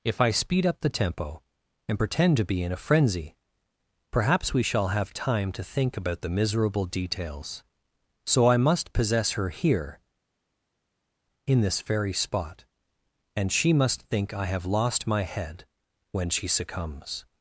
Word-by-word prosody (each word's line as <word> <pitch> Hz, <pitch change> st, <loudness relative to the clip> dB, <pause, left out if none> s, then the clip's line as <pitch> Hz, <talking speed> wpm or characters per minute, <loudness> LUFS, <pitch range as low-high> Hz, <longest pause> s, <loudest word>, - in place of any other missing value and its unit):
If 115 Hz, +1 st, -1 dB
I 120 Hz, -2 st, +5 dB
speed 180 Hz, -, +2 dB
up 175 Hz, -, 0 dB
the 150 Hz, -, +2 dB
tempo 85 Hz, -, -4 dB, 0.5 s
and 110 Hz, -2 st, -2 dB
pretend 155 Hz, -, +3 dB
to 110 Hz, -, +1 dB
be 90 Hz, -1 st, -2 dB
in 90 Hz, +1 st, -3 dB
a -, -, -3 dB
frenzy 100 Hz, -, +2 dB, 0.7 s
perhaps -, -, +2 dB
we 125 Hz, -, +4 dB
shall 100 Hz, -4 st, +1 dB
have 100 Hz, 0 st, -2 dB
time 100 Hz, -7 st, -2 dB
to 95 Hz, -, -8 dB
think 130 Hz, +5 st, -2 dB
about 90 Hz, -3 st, -4 dB
the 90 Hz, -, -4 dB
miserable 105 Hz, +1 st, 0 dB
details. 85 Hz, -4 st, -6 dB, 0.6 s
So 120 Hz, -1 st, +6 dB
I 125 Hz, 0 st, +7 dB
must 150 Hz, +7 st, +2 dB
possess 115 Hz, -3 st, +2 dB
her 95 Hz, -3 st, -2 dB
here, 75 Hz, -, -1 dB, 1.5 s
in 130 Hz, -3 st, +4 dB
this 100 Hz, -3 st, +1 dB
very 105 Hz, -3 st, -2 dB
spot, -, -, -3 dB, 0.7 s
and 95 Hz, -3 st, -1 dB
she 165 Hz, 0 st, +5 dB
must 135 Hz, -6 st, +3 dB
think 105 Hz, -1 st, -3 dB
I 100 Hz, -2 st, -4 dB
have 95 Hz, -1 st, -3 dB
lost 110 Hz, +7 st, +1 dB
my 105 Hz, -2 st, +1 dB
head 85 Hz, -1 st, -8 dB, 0.5 s
when 90 Hz, -3 st, -3 dB
she -, -, +1 dB
succumbs. 80 Hz, -6 st, -3 dB
105 Hz, 160 wpm, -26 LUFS, 90-120 Hz, 1.5 s, I